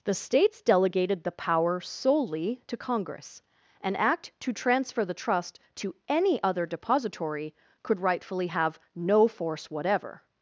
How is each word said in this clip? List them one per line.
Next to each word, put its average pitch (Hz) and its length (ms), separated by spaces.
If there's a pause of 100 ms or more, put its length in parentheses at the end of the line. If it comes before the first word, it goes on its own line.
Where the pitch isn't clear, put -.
The 202 120
States - 460
delegated 185 600
the 175 80
power 170 480
solely 226 840
to - 100
Congress; - 680 (380)
an 190 160
act 262 420
to 247 140
transfer 254 500
the 175 100
trust - 460 (160)
to - 180 (140)
any 339 340
other 180 240
depository 160 880 (300)
could 202 160
rightfully 180 480
have 160 320 (160)
no 202 340
force 160 440
whatever. 156 500 (200)